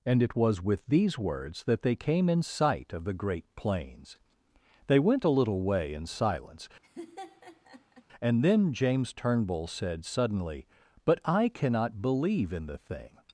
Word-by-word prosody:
And 125 -1 +4
it 120 - -1
was 110 -5 +2
with 100 +2 -1
these 170 +2 +3
words 80 -5 -6
that 115 -2 +1
they 125 -2 +2
came 165 +8 +1
in 170 0 +3
sight 150 -1 0
of 85 -1 -8
the 100 - -4
great 90 -3 -5
plains. 85 - -6 0.7
They 140 -1 +7
went 250 - +3
a - - +4
little 125 -9 +2
way 95 -6 -1
in 75 +2 -9
silence, 85 - -4 1.5
and 120 0 +2
then 195 -4 +5
James 130 0 0
Turnbull 100 -11 -1
said 85 0 -6
suddenly, 90 - -3 0.4
"But 165 - +4
I 220 +4 +3
cannot 115 - -2
believe 135 - 0
in 85 -4 -6
the 75 -1 -10
thing." - - -14
115 Hz, 155 wpm, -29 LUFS, 90-140 Hz, 1.5 s, They